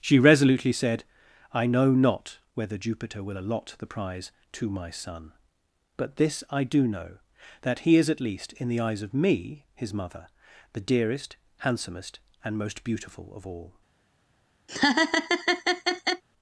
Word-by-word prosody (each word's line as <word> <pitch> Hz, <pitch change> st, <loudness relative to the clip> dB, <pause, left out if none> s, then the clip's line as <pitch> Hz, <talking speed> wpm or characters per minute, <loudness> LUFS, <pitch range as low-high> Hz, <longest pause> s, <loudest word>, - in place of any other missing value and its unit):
She 145 Hz, -, +6 dB
resolutely 135 Hz, -2 st, +8 dB
said, 115 Hz, -2 st, -1 dB, 0.5 s
"I 120 Hz, 0 st, +1 dB
know 130 Hz, +2 st, +5 dB
not 130 Hz, -6 st, +2 dB, 0.2 s
whether 110 Hz, -1 st, -5 dB
Jupiter 110 Hz, 0 st, -7 dB
will 100 Hz, 0 st, -8 dB
allot 110 Hz, +4 st, -6 dB
the -, -, -11 dB
prize 90 Hz, -1 st, -9 dB, 0.2 s
to 115 Hz, -, -5 dB
my 95 Hz, -4 st, -7 dB
son, 80 Hz, -2 st, -12 dB, 0.6 s
but 135 Hz, -, -6 dB
this 155 Hz, +1 st, +1 dB
I 140 Hz, -1 st, -1 dB
do 135 Hz, +1 st, +3 dB
know, 105 Hz, -4 st, -8 dB, 0.4 s
that 125 Hz, -1 st, -2 dB
he 165 Hz, 0 st, +6 dB
is 165 Hz, -1 st, +5 dB
at 155 Hz, -, 0 dB
least 110 Hz, -7 st, -6 dB
in 125 Hz, -, -7 dB
the 120 Hz, -1 st, -1 dB
eyes 110 Hz, -2 st, -3 dB
of 105 Hz, -, -11 dB
me 145 Hz, -2 st, 0 dB
his 115 Hz, -5 st, -8 dB
mother, 95 Hz, -5 st, -9 dB, 0.5 s
the -, -, -8 dB
dearest, 120 Hz, +4 st, -1 dB, 0.2 s
handsomest, 95 Hz, -8 st, -5 dB, 0.2 s
and 110 Hz, 0 st, -5 dB
most 105 Hz, -1 st, -7 dB
beautiful 115 Hz, -1 st, -8 dB
of 105 Hz, -3 st, -17 dB
all." 90 Hz, -1 st, -14 dB
115 Hz, 145 wpm, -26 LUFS, 100-130 Hz, 0.6 s, resolutely